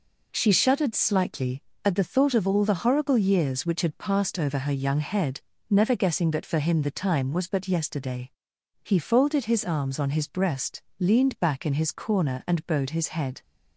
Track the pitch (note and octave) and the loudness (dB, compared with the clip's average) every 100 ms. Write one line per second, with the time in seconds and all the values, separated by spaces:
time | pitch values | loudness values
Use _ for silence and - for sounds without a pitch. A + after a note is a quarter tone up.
0 | _ _ _ - G#3+ F#3+ B3+ C#4 D4 - | _ _ _ -2 2 2 2 2 0 -2
1 | - G3 F#3 - B2+ C3 _ - G3+ F3+ | 0 0 -2 -4 -4 -6 _ -4 -2 0
2 | F#3 C4 C#4+ A#3+ F#3 G3+ G3+ F3 A#3 C#4+ | 0 2 2 2 2 0 0 0 2 2
3 | C#4+ B3 G3 G3 C#3+ C3 E3+ E3 E3 - | 2 2 4 2 0 -2 -4 -2 -2 -4
4 | - G3 G3 - D3 C3+ C#3 C#3 C#3 C#3+ | -2 -2 -2 -2 -2 -2 -2 -2 0 0
5 | D3 G#3 D3 C3+ _ _ _ G3+ G#3+ A3+ | 0 -2 -2 -4 _ _ _ 2 2 2
6 | F#3 - E3 D3+ - D#3+ D3+ E3 D3 - | 0 0 0 0 -2 -2 2 0 0 -2
7 | G3 D3+ C3 E3 F3+ F#3+ F#3+ F3+ D#3 C#3+ | 0 0 0 -2 -2 -4 0 -2 -2 -6
8 | C3+ B2+ B2+ _ _ _ _ _ - F#3 | -6 -6 -10 _ _ _ _ _ 0 0
9 | - A#3+ C#4+ D4 A3 A3+ G3 D#3 C3+ C3+ | 4 2 4 0 0 -2 0 -2 -2 -2
10 | C#3 D3+ D3 - F#3 C3+ - - _ _ | 0 -2 -2 -2 -2 -2 -8 -12 _ _
11 | F3+ A#3 C4 - E3 C3+ D#3 C#3+ D#3+ - | 2 2 2 0 -2 0 -2 0 -2 -4
12 | - G3+ D3 B2+ - F3 - D3+ C3+ D#3+ | -2 0 0 -2 -2 -2 0 -2 0 -4
13 | - D#3+ C3+ C3 _ _ _ | -4 -4 -4 -6 _ _ _